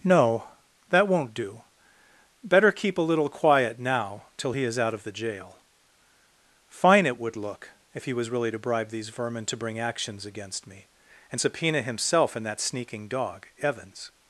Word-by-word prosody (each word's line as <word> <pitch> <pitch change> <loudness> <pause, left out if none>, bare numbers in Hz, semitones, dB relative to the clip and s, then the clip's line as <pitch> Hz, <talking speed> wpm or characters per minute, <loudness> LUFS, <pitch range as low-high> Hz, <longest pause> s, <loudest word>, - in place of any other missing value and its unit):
"No, 120 - +5 0.4
that 190 +3 +6
won't 165 - +1
do; 115 0 -8 0.8
better 200 0 +7
keep 195 -2 -3
a - - +3
little 160 -3 +2
quiet 135 -6 +4
now 125 -5 -2
till 135 -4 -3
he 135 -1 -1
is 120 +1 -3
out 115 -2 +1
of 105 - -10
the 110 - -10
jail. 100 -4 -8 1.1
Fine 190 -1 +7
it 125 -2 -1
would 115 -1 -6
look 105 -2 -10 0.2
if - - -10
he 135 - -4
was 120 -1 -3
really 120 -2 -1
to 110 - -6
bribe 115 -1 -2
these 110 -1 -8
vermin 115 -1 -7
to 130 - -2
bring 115 -1 -7
actions 115 -3 -5
against 100 -2 -9
me, 95 0 -21 0.5
and - - -2
subpoena 160 -4 +1
himself 130 +5 +2
and 110 -1 -6
that 105 0 -5
sneaking 115 -5 -4
dog, 130 +4 -5 0.2
Evans." 95 -10 -5
115 Hz, 175 wpm, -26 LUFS, 110-140 Hz, 1.1 s, better